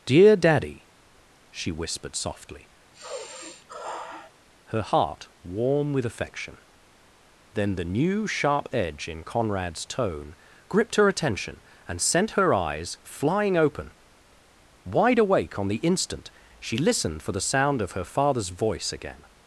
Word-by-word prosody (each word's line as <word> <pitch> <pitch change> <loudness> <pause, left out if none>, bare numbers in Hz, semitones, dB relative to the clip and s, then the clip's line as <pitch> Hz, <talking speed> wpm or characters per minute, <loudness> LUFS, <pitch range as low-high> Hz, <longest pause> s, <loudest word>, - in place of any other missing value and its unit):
"Dear 190 +11 +10
daddy!" 155 - +2 0.6
she - - -5
whispered 80 0 -7
softly, - - -8 2.0
her - - -3
heart - - -1
warm 135 +11 -1
with 130 -3 -1
affection. 110 - -8 1.0
Then 100 -2 -1
the 90 -1 -5
new, 175 - 0
sharp 145 -5 0
edge 75 +2 -3
in 80 -1 -11
Conrad's 100 -7 -3
tone 75 0 -5 0.3
gripped 225 +4 +1
her 205 -1 +7
attention 195 - -2 0.3
and 85 - -8
sent 170 - +3
her - - +4
eyes - - -3
flying 200 -4 0
open. 155 -3 +1 0.9
Wide 235 - +3
awake 200 - +3
on 100 -1 -3
the 105 - -1
instant, 170 +4 -1 0.3
she 115 - -4
listened 130 - +1
for - - -5
the 100 - -4
sound 135 +6 +2
of - - -5
her 95 -3 -6
father's 130 -2 0
voice 105 +4 -2
again. - - -13
130 Hz, 130 wpm, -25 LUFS, -, 2.0 s, Dear